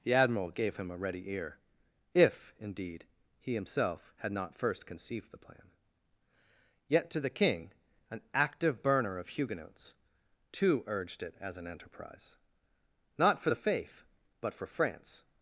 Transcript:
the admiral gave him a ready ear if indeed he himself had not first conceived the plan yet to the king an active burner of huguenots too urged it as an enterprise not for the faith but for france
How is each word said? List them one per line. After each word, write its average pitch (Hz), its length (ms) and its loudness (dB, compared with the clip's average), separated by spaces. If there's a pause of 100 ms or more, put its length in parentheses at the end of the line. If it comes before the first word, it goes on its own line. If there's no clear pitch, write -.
the 120 100 2
admiral 120 360 4
gave 104 280 -2
him 92 120 -4
a 87 80 -8
ready 92 320 -4
ear 92 300 -6 (560)
if - 440 4
indeed 92 460 -8 (340)
he 127 140 -6
himself 101 640 -4
had 104 140 -4
not 95 260 -6
first - 300 -2
conceived - 420 -10
the - 80 -18
plan - 320 -20 (1160)
yet 156 240 4
to 160 80 -2
the 135 100 -2
king 98 420 2 (380)
an 113 140 -10 (100)
active 143 480 0
burner 120 380 2
of 87 100 -10
huguenots 101 640 -6 (580)
too 165 360 2
urged 98 340 -4
it 85 180 -8
as 95 160 -8
an 87 120 -8
enterprise - 680 -14 (840)
not 180 200 6
for 156 120 0
the 123 80 2
faith - 480 -2 (360)
but 107 140 -4
for 92 140 -8
france - 560 -4 (180)